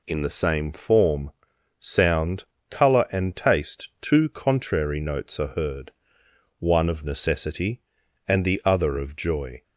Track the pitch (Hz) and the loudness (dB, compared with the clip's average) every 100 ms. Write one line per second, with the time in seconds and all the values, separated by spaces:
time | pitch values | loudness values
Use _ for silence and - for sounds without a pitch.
0 | - 78 71 - 87 78 76 - - 113 | -6 -4 -4 -2 0 0 -4 -8 2 4
1 | 90 73 69 _ _ _ _ _ - - | 4 0 -6 _ _ _ _ _ -2 2
2 | 87 82 82 95 - _ _ - 139 127 | 4 4 0 -4 -10 _ _ 2 4 4
3 | - 95 92 - 139 85 71 - - _ | 2 -2 -2 0 2 2 0 -12 -16 _
4 | - 151 156 - - 135 - 85 76 73 | 2 2 2 -2 0 0 0 -2 0 -2
5 | 76 71 - - 73 82 76 67 65 _ | -4 -4 -6 -6 -6 -4 -4 -6 -14 _
6 | _ _ _ _ _ _ 82 82 82 78 | _ _ _ _ _ _ 2 4 2 -2
7 | 76 71 - 73 78 - 92 120 _ _ | -4 -2 -2 -2 -4 -4 -6 -6 _ _
8 | _ _ - 95 92 95 95 95 78 69 | _ _ -2 0 0 0 2 2 0 -2
9 | 71 73 85 76 65 62 _ | -6 -6 -4 -4 -6 -12 _